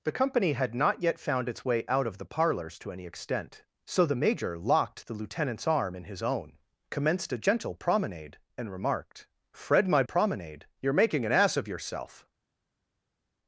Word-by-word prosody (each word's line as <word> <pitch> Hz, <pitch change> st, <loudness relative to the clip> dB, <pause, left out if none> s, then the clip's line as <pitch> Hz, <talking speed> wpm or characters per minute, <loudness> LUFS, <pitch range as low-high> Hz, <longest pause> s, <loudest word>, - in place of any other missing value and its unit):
The 155 Hz, -, 0 dB
company 245 Hz, -, +2 dB
had 130 Hz, -4 st, -1 dB
not 140 Hz, +7 st, +2 dB
yet 170 Hz, -, +2 dB
found 130 Hz, -4 st, -1 dB
its 120 Hz, -, -6 dB
way 120 Hz, -3 st, +1 dB
out 130 Hz, 0 st, +2 dB
of 100 Hz, -4 st, -6 dB
the -, -, -10 dB
parlors 85 Hz, -, -1 dB
to -, -, -8 dB
any 90 Hz, 0 st, -10 dB
extent, 85 Hz, -, -6 dB, 0.2 s
so 180 Hz, -, +3 dB
the 145 Hz, -3 st, 0 dB
major 125 Hz, -, 0 dB
locked 85 Hz, -, +1 dB
the 115 Hz, -, -8 dB
lieutenant's 110 Hz, +5 st, -4 dB
arm 145 Hz, -, +1 dB
in 90 Hz, -1 st, -11 dB
his 100 Hz, -3 st, -9 dB
own, -, -, -3 dB, 0.3 s
commenced 155 Hz, +1 st, 0 dB
a -, -, 0 dB
gentle 205 Hz, -, +1 dB
promenade, 95 Hz, -, -1 dB, 0.2 s
and 115 Hz, -5 st, -6 dB
remarked: 95 Hz, 0 st, -4 dB, 0.2 s
"Fred, 190 Hz, -1 st, +3 dB
my 145 Hz, -5 st, +6 dB
promenade, 100 Hz, -, -1 dB
you're 135 Hz, -, +1 dB
making 150 Hz, -, +3 dB
an -, -, -2 dB
ass -, -, +6 dB
of -, -, -2 dB
yourself." -, -, -8 dB
130 Hz, 180 wpm, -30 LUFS, 100-165 Hz, 0.3 s, my